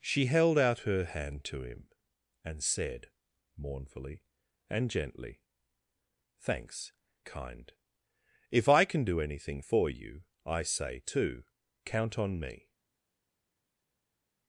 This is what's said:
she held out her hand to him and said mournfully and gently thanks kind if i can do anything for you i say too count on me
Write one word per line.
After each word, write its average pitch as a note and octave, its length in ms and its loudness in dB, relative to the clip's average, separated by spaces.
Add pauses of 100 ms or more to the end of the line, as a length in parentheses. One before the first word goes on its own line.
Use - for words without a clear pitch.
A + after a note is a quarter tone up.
she C#3 220 2
held D#3+ 320 6
out A#2+ 320 4
her F#2+ 160 2
hand D2 400 -6
to C2+ 160 -6
him A#1+ 260 -10 (560)
and D#2 200 -6
said C2+ 480 -2 (440)
mournfully C#2 680 -8 (440)
and A#2+ 220 0
gently B1+ 520 -4 (960)
thanks - 520 -6 (300)
kind B1 520 -12 (800)
if B2 180 4
i D#3 160 8
can D3+ 180 0
do F2 160 2
anything D2 420 -4
for F2+ 300 4
you B1 360 -10 (200)
i E2 180 0
say B1+ 440 -4
too D2 380 0
count - 760 -6
on G2 200 0
me C2 280 -8 (1800)